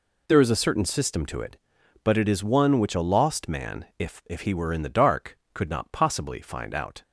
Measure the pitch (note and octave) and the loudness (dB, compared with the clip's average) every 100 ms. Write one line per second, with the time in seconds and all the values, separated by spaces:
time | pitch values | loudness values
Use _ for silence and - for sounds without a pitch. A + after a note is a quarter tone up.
0 | _ _ _ D3+ A#2+ A2+ - G#2 F2+ - | _ _ _ 6 6 4 0 0 -2 -2
1 | C3+ E2+ D2+ B1+ A1 - _ _ _ _ | -4 -4 -6 -6 -10 -14 _ _ _ _
2 | - G#2+ G#2+ G2 G#2 C3+ C#3+ C3+ G#2 F#2 | 0 2 2 0 2 2 4 4 2 0
3 | E2+ G2+ D3+ - - D2 A#1+ G1+ - _ | 2 2 2 -2 -6 -6 -6 -10 -14 _
4 | D#2+ - - E2+ - F2+ E2 E2 D2 A2 | -8 -8 -12 -6 -4 -2 -2 -2 -2 2
5 | C3+ D2+ - _ _ - F2 D2 - - | 4 2 -8 _ _ -10 -6 -6 -8 -2
6 | D#3+ - C#2 B1 - B1+ G#1+ C#2 A1 - | -2 -2 -8 -12 -10 -12 -8 -8 -8 -14
7 | _ | _